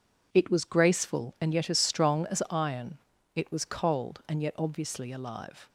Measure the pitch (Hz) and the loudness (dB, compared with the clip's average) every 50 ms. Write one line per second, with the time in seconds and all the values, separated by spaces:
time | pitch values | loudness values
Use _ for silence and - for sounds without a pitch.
0 | _ _ _ _ _ _ _ 190 180 - 185 160 - _ - 170 165 175 165 - | _ _ _ _ _ _ _ 2 4 4 0 0 0 _ 4 6 6 6 6 2
1 | - - - 143 120 127 - _ 160 160 156 165 160 - 165 - - - - - | -2 -4 -4 -4 -4 -6 -6 _ -2 0 0 0 -2 0 0 0 0 0 2 2
2 | 165 147 147 156 170 - 190 - - - 175 160 156 147 131 123 120 120 151 - | 4 4 4 2 -2 -2 -2 -4 -2 -2 -2 -2 -2 -2 -4 -6 -8 -10 -12 -16
3 | _ _ _ _ _ _ _ 165 156 - - 156 - _ - - - 170 156 131 | _ _ _ _ _ _ _ -4 -4 -4 -4 -6 -6 _ -4 0 2 2 2 2
4 | 120 - - - _ - 156 151 151 151 - - 160 156 147 - 156 - - - | -2 -6 -10 -14 _ -4 -4 -2 -2 -2 -2 -2 -4 -4 -2 -6 -6 -6 -6 -8
5 | 127 120 131 131 127 120 113 107 - - - - - _ | -8 -8 -8 -8 -8 -8 -8 -8 -10 -12 -16 -20 -20 _